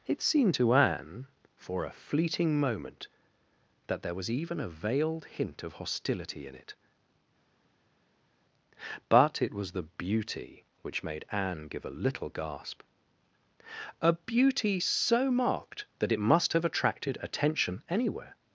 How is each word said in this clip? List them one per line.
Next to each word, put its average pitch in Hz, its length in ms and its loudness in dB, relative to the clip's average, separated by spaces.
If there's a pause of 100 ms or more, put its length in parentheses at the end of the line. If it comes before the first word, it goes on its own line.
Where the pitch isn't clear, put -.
It - 140 0
seemed 233 340 4
to 120 220 4
Anne, 95 520 2 (300)
for 90 280 -4
a 71 80 -8
fleeting 156 640 0
moment, 110 500 -2 (800)
that 90 140 -2
there 87 120 -4
was 92 160 -4
even 165 300 -2
a 104 80 -4
veiled 139 580 -2
hint - 360 -6
of 85 120 -10
hostility 85 720 -6
in 65 80 -12
it. 65 200 -18 (2250)
But 131 320 8
it 117 120 0
was 101 200 -6
the 92 100 -2
beauty 87 800 -4 (200)
which - 200 -6
made 78 280 -6
Anne 92 360 -2
give 73 180 -8
a 71 160 -8
little 110 280 -2
gasp 78 540 -8 (1160)
a 170 120 6
beauty 226 680 0
so 254 500 0
marked 240 540 0 (160)
that 104 120 0
it 107 80 2
must 107 340 4
have 165 120 2
attracted - 560 0
attention - 680 -2
anywhere. 202 460 -2 (180)